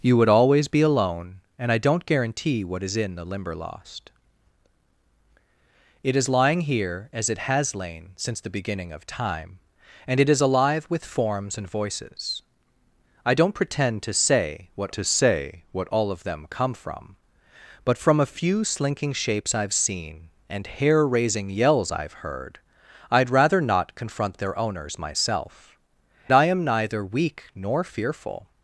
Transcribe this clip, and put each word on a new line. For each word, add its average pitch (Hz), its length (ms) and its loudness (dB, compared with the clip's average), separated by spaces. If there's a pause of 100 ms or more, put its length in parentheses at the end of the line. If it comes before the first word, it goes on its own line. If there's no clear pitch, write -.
You 123 140 6
would 113 120 6
always 135 380 6
be 151 140 2
alone, 95 600 0 (180)
and 120 120 0
I 113 60 4
don't 143 300 0
guarantee 120 580 0
what 90 160 -6
is 98 160 -4
in 104 160 -2
the 87 120 -10
Limberlost. 85 840 -10 (1900)
It 131 120 0
is 135 120 2
lying 135 340 2
here 107 520 -4
as 110 160 -2
it 113 80 -2
has 135 380 -2
lain 87 400 -10
since - 260 -6
the - 80 -10
beginning 95 420 -6
of 76 140 -14
time, 90 540 -6 (480)
and 127 120 2
it 139 80 6
is 147 140 4
alive 139 480 2
with 170 160 -4
forms 101 500 -2
and 98 140 -10
voices. - 720 -6 (840)
I 127 80 4
don't 175 180 4
pretend 123 500 -2
to 107 100 -6
say 90 600 0
what 98 200 -4
to 101 100 -4
say 85 680 0
what 92 180 -4
all 104 220 0
of 90 120 -8
them 78 260 -8
come 127 240 -4
from; - 440 -12 (680)
but 123 140 2
from 151 200 4
a 143 140 0
few 196 320 0
slinking 143 480 -4
shapes - 400 -2
I've 104 220 -2
seen, 82 540 -4 (200)
and 98 160 -8
hair 151 420 2
raising 113 440 0
yells 113 400 2
I've - 340 -8
heard, 65 340 -10 (520)
I'd 123 180 4
rather 147 320 6
not 98 340 0
confront 107 440 -4
their 98 180 -4
owners 92 400 -6
myself; - 800 -6 (560)
I 139 140 8
am 180 180 0
neither 110 400 -2
weak 131 500 -4
nor 107 300 -4
fearful. 110 640 -6 (160)